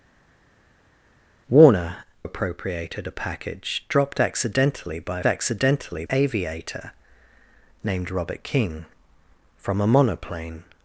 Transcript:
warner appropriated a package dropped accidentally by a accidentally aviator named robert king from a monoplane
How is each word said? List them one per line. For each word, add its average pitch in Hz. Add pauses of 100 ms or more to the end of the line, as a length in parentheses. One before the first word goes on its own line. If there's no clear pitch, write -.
(1500)
warner 110 (160)
appropriated 87
a -
package -
dropped 139
accidentally 113
by 90
a 87
accidentally 110
aviator 104 (920)
named 92
robert 90
king 82 (720)
from 101
a 104
monoplane 85 (200)